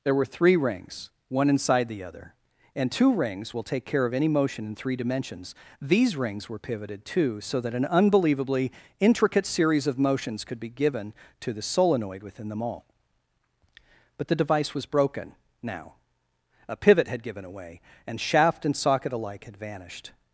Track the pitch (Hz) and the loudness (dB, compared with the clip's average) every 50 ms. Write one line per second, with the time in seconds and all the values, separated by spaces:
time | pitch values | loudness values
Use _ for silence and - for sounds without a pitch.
0 | _ 143 139 139 131 - - - 175 180 185 170 139 123 98 87 90 - - - | _ 2 2 2 0 -2 0 4 4 6 6 6 2 -2 -4 -6 -12 -16 -16 -16
1 | - - _ _ _ _ 131 131 143 143 139 135 - - 131 127 123 117 113 101 | -16 -18 _ _ _ _ -2 2 4 4 4 2 4 2 2 2 2 -2 -6 -12
2 | 92 87 - - - - _ _ _ _ _ _ _ _ _ 143 131 123 - - | -12 -12 -14 -16 -18 -18 _ _ _ _ _ _ _ _ _ -4 -4 -4 2 4
3 | 240 269 247 190 135 113 92 95 110 - - 120 110 - 143 131 - - - 143 | 4 4 4 2 0 -2 -2 -6 -10 -8 -8 -8 -6 -4 -6 -6 -4 -2 0 0
4 | 127 117 120 131 156 156 151 147 139 131 - - 110 107 107 - - 131 127 123 | 0 0 0 0 2 2 2 2 0 0 -2 -6 -8 -8 -10 -6 -6 -6 -4 -2
5 | 120 120 131 135 131 - 107 90 90 - - - - - - _ 143 135 170 220 | -2 -2 -2 -2 -4 -6 -12 -14 -14 -16 -18 -20 -20 -20 -18 _ 0 2 4 4
6 | 254 247 175 139 127 110 98 104 - - 113 104 - - 120 104 104 101 104 98 | 4 2 2 0 -4 -4 -4 -8 -10 -10 -12 -10 -8 -8 -8 -8 -8 -10 -12 -12
7 | _ - - 185 160 127 107 104 - - - 127 117 120 117 123 131 160 175 170 | _ -4 0 0 0 0 -2 -4 -8 -4 -4 -4 -4 -4 -2 -2 -2 2 4 4
8 | 208 202 196 202 180 156 143 135 135 123 135 131 131 127 - - - _ _ _ | 4 6 4 4 4 4 2 0 0 -2 -2 -2 -2 -4 -6 -12 -20 _ _ _
9 | 196 220 233 - 220 196 - 202 190 - - - 165 156 156 147 131 147 127 127 | 4 4 6 4 2 2 2 0 -2 0 0 2 2 4 4 2 0 0 0 2
10 | 139 139 139 131 - 123 110 104 - - 123 113 120 113 120 127 143 151 139 113 | 2 2 2 0 -2 -6 -8 -8 -8 -10 -10 -10 -10 -14 -4 0 0 0 0 -2
11 | 101 104 - - - - _ _ - 131 110 107 104 - - 185 185 180 147 120 | -8 -10 -14 -16 -20 -20 _ _ -8 -6 -6 -6 -8 -2 2 4 4 4 4 2
12 | 107 95 92 95 101 98 _ - 107 107 107 107 117 120 98 82 _ _ _ _ | 0 -6 -10 -12 -14 -16 _ -10 -10 -8 -6 -4 -6 -6 -6 -10 _ _ _ _
13 | _ _ _ _ _ _ _ _ _ _ _ _ _ _ _ - _ _ _ _ | _ _ _ _ _ _ _ _ _ _ _ _ _ _ _ -20 _ _ _ _
14 | _ _ _ - 143 - 170 156 156 143 156 151 147 - - 143 127 _ - 147 | _ _ _ -10 -2 -2 0 0 2 2 2 0 0 -2 -6 -8 -8 _ 2 2
15 | 139 135 - - 82 73 - _ _ _ _ _ - 117 98 82 78 80 _ _ | 2 2 0 -8 -12 -12 -16 _ _ _ _ _ -8 -8 -8 -8 -12 -16 _ _
16 | _ _ _ _ _ _ _ _ _ _ _ _ _ - 113 - - 196 202 170 | _ _ _ _ _ _ _ _ _ _ _ _ _ -12 -10 4 6 6 8 8
17 | 135 - 135 117 113 117 101 98 95 90 95 98 90 85 85 - _ - - _ | 4 -2 -6 -8 -8 -12 -12 -12 -14 -14 -14 -14 -14 -16 -18 -20 _ -20 -20 _
18 | _ - 117 113 - - - 151 156 170 156 - - 151 139 - - 151 135 127 | _ -10 -8 -8 -4 2 6 6 6 6 4 2 -2 -2 -2 0 2 2 2 2
19 | - 139 123 117 110 101 101 101 - 113 101 98 107 107 104 95 90 80 - - | 0 -4 -6 -6 -6 -8 -10 -12 -16 -18 -14 -12 -12 -12 -12 -12 -14 -16 -16 -16
20 | - - - _ _ _ | -18 -20 -20 _ _ _